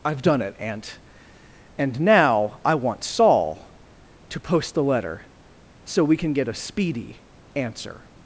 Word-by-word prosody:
"I've 150 -2 -3
done 150 -4 +3
it, 100 - -7
Aunt; 110 -1 -9 0.8
and 135 -2 -3
now 155 - +4
I 160 - +4
want 125 -8 -3
Saul 80 0 +2 0.6
to - - -8
post 170 -4 -1
the 155 - 0
letter, 130 -5 -2 0.6
so - - +1
we 155 +1 +3
can 160 -4 -2
get 140 -3 -1
a 115 - -4
speedy 165 - -6 0.3
answer." - - -7
140 Hz, 145 wpm, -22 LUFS, 115-160 Hz, 0.8 s, now